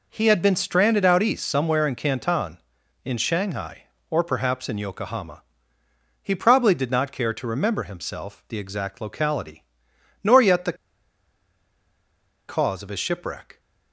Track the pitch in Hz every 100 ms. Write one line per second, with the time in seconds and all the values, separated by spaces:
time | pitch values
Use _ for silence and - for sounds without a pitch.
0 | _ - 220 202 196 190 - 175 214 214
1 | 185 180 214 - - 143 160 156 151 123
2 | 151 131 - 165 85 80 _ _ _ _
3 | - 117 - 160 202 123 80 - _ _
4 | _ 160 165 123 127 131 - 104 101 -
5 | 95 110 82 76 _ _ _ _ _ _
6 | _ _ - 190 226 254 233 147 123 127
7 | 135 - 117 113 120 117 202 190 90 92
8 | - 90 95 - _ 107 95 101 98 -
9 | 107 - 151 139 78 78 _ _ _ _
10 | _ _ 196 254 220 180 180 - _ _
11 | _ _ _ _ _ _ _ _ _ _
12 | _ _ _ _ - - 131 92 95 98
13 | - - 90 69 - - _ _ _